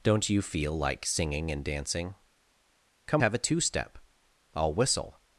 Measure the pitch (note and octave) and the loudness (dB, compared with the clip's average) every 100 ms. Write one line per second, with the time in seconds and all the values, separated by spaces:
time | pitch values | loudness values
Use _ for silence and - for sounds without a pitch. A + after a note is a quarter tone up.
0 | A2 G#2+ G#2+ G2+ - D#2+ D2 D#2+ C#2+ C2+ | 4 4 4 0 0 -2 -2 0 0 -2
1 | - - D#2+ D2 D#2+ C#2+ C#2+ C#2+ D2 E2+ | -4 -2 0 0 -2 -4 -2 -4 -2 -4
2 | F2+ F#2+ _ _ _ _ _ _ _ _ | -4 -10 _ _ _ _ _ _ _ _
3 | - D3+ A#2 A#2 - E3 - - A1 - | -2 2 4 2 0 0 0 -2 -6 -12
4 | - _ _ _ _ D#2 D#2 D#2+ C3+ - | -20 _ _ _ _ -2 0 2 0 0
5 | - - _ | -4 -16 _